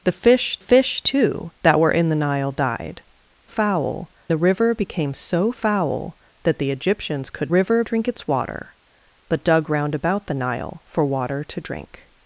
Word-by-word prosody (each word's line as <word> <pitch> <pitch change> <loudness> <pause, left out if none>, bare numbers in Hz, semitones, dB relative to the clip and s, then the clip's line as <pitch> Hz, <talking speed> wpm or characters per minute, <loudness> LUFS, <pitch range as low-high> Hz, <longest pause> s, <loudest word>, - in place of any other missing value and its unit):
The 180 - +3
fish 245 +7 +3
fish, 255 0 +3
too, 230 -10 +1
that 155 -2 +6
were 160 -1 +5
in 170 0 +2
the 155 - +1
Nile 140 -2 -1
died, 130 -4 -4 0.4
foul 185 - -2 0.2
the 160 - +3
river 190 +7 +3
became 165 -9 -3
so 180 - +1
foul 195 - -2 0.3
that 165 -3 +1
the 140 -1 -1
Egyptians 145 -2 -2
could - - -6
river 190 +7 +3
drink 225 +1 -2
its 245 - -5
water, - - -3 0.5
but - - -2
dug 160 -3 +3
round 150 0 -1
about 185 +7 -1
the 150 - -4
Nile 125 +6 -5
for 155 - -1
water 140 +1 -3
to - - -9
drink. - - -12
165 Hz, 165 wpm, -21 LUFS, 145-205 Hz, 0.5 s, that